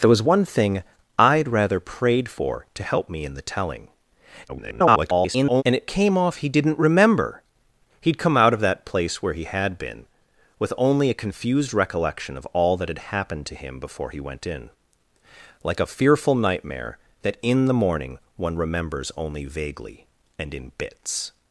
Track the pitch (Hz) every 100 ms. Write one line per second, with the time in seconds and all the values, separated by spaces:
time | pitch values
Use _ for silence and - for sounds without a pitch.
0 | 113 113 113 196 190 - 104 95 - _
1 | _ - 120 156 139 113 104 95 - -
2 | 123 123 123 - 67 60 - - 101 -
3 | - 82 71 69 - - 90 60 - _
4 | _ _ _ - - 65 - - 160 110
5 | 82 90 92 127 139 127 127 123 - 185
6 | 202 185 180 - 147 143 147 151 156 170
7 | 220 190 67 - _ _ _ _ _ _
8 | 165 151 175 139 113 113 101 92 - 95
9 | 85 - 98 82 82 95 98 87 62 55
10 | - _ _ _ _ _ - - 127 139
11 | 139 110 107 - 117 135 135 107 92 87
12 | 80 - - 65 - 90 87 90 85 82
13 | - 101 98 78 71 65 67 65 - -
14 | 67 73 69 65 90 76 57 _ _ _
15 | _ _ _ - - _ 82 87 - -
16 | 135 147 - 131 104 90 - 65 57 -
17 | _ _ 101 - 117 131 131 127 98 80
18 | 65 64 _ - 85 82 82 85 82 71
19 | 65 - 80 73 71 76 76 71 53 50
20 | _ _ _ - 76 71 65 - - _
21 | - - - _ _